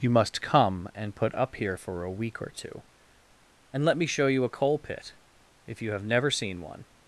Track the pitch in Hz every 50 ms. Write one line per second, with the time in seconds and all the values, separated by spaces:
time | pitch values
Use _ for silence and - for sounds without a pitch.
0 | 123 123 120 117 107 - - - - - - 147 120 98 95 90 87 - _ 101
1 | 110 107 - - 113 110 - - 131 - - - 110 98 92 - - - 92 87
2 | 87 92 92 101 113 113 - - - - - - - - - - - _ _ _
3 | _ _ _ _ _ _ _ _ _ _ _ _ _ _ - 135 147 165 139 160
4 | 170 147 - - 143 135 135 131 127 117 - - 139 139 151 151 - - - -
5 | - - - - _ _ _ - _ _ _ _ _ - 110 - 113 107 104 98
6 | 101 107 117 123 135 143 - - 117 101 92 87 82 - - - - _ _ _
7 | _